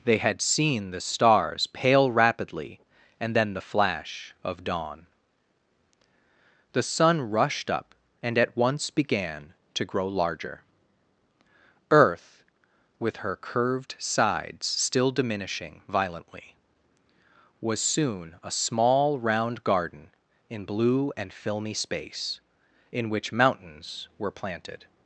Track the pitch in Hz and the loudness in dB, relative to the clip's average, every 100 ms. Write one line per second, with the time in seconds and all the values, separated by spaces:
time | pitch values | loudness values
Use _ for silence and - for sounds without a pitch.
0 | - 110 113 95 - - 151 120 98 90 | 4 2 2 -2 -2 0 0 0 -4 -8
1 | - - 117 107 80 80 - - 127 135 | -8 4 6 6 4 -4 -8 0 4 6
2 | 135 117 113 - 92 80 113 107 _ _ | 6 6 4 2 -8 -8 -10 -14 _ _
3 | _ _ 113 113 104 92 - 104 101 80 | _ _ 0 2 0 -2 -2 2 2 0
4 | - - - _ 92 87 92 87 80 76 | -8 -14 -16 _ -8 -6 -4 -4 -6 -12
5 | 90 _ _ _ _ _ _ _ _ _ | -20 _ _ _ _ _ _ _ _ _
6 | _ _ _ _ _ _ _ 127 - - | _ _ _ _ _ _ _ -4 -2 4
7 | 165 165 117 107 143 - - 78 - _ | 4 4 0 0 0 -2 -4 -4 -6 _
8 | _ _ 120 117 117 117 120 143 - - | _ _ -2 2 2 2 0 0 -4 -2
9 | 143 113 87 76 73 _ _ - 104 101 | 0 -2 -2 -10 -16 _ _ -8 -2 -2
10 | 95 98 85 80 64 71 _ _ _ _ | 0 0 0 -2 -10 -12 _ _ _ _
11 | _ _ _ _ _ _ _ _ _ 151 | _ _ _ _ _ _ _ _ _ 6
12 | 113 85 - _ _ _ _ _ _ _ | 6 2 -12 _ _ _ _ _ _ _
13 | 113 - 104 92 - 123 123 131 131 - | -4 -4 -8 -8 -4 -2 0 -2 -8 -10
14 | - - 110 85 76 80 - - - 127 | -4 2 2 0 -6 -10 -6 -4 0 2
15 | 131 131 127 104 92 - 82 85 - 98 | 2 0 -2 -4 -6 -8 -10 -16 -4 -2
16 | 95 85 - 85 - _ _ _ _ _ | -2 -6 -14 -20 -20 _ _ _ _ _
17 | _ _ _ _ _ _ 113 110 - - | _ _ _ _ _ _ -4 -2 -2 0
18 | 147 98 82 87 92 - - 113 117 135 | -2 -4 -12 -14 -8 -6 -2 2 4 4
19 | 147 139 113 110 117 117 - 95 82 73 | 2 0 0 0 -2 -2 0 0 0 -10
20 | 76 _ _ _ _ 113 95 104 117 131 | -20 _ _ _ _ -12 -6 0 2 2
21 | 143 - 95 - 110 104 107 104 - 85 | -2 -6 -10 -8 -6 -4 -4 -8 -6 -8
22 | 80 - - - _ _ _ _ _ 123 | -8 -10 -8 -10 _ _ _ _ _ -6
23 | 113 107 - 117 131 - 92 73 - - | -4 -4 -4 2 2 2 -12 -18 -16 -16
24 | - _ 101 - 101 82 - - - _ | -18 _ -8 -6 -8 -8 -12 -16 -20 _